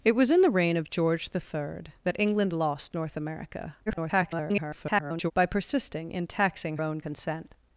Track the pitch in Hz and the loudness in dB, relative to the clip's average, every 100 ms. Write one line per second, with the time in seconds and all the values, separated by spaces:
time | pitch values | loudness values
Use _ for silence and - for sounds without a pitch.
0 | 220 226 254 349 370 185 175 165 156 - | 4 4 6 6 6 6 4 2 0 0
1 | 165 165 - 180 - 156 147 165 165 - | 2 2 -2 -8 -6 -6 -6 -10 -14 -6
2 | 180 175 208 208 196 165 156 143 - 170 | -6 0 0 2 0 0 -2 -2 -4 -4
3 | 160 - 151 160 160 - - - 214 190 | -4 -6 -6 -8 -10 -10 -12 -6 -6 -4
4 | 160 196 180 165 156 202 151 151 151 208 | 0 0 0 -4 -2 -2 -2 -8 0 0
5 | 147 165 170 185 180 202 - 277 - - | 0 -4 0 2 2 2 0 -2 -2 -6
6 | 165 185 175 - 196 - 165 156 156 156 | -6 -6 -4 0 0 0 -6 -2 -4 -4
7 | 151 151 - 160 - - _ | -6 -6 -6 -6 -10 -20 _